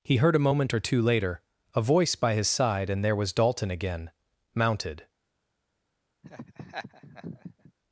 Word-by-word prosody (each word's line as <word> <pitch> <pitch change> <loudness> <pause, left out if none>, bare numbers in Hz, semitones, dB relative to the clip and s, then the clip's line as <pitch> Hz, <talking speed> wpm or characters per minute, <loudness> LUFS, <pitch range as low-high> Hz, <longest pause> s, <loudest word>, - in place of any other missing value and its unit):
He 140 - +2
heard 165 +5 +4
a 140 -2 +3
moment 140 -2 +1
or 115 - +1
two 120 +4 0
later 110 -8 0 0.3
a 120 - +2
voice 150 +8 +3
by 120 -2 0
his 105 -2 +1
side 105 -7 0
and 100 0 -3
there 105 0 +1
was 100 -2 -2
Dalton 115 -2 +1
again 85 -2 -7 0.4
mounted. 115 -2 -2
115 Hz, 135 wpm, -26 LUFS, 100-130 Hz, 0.4 s, heard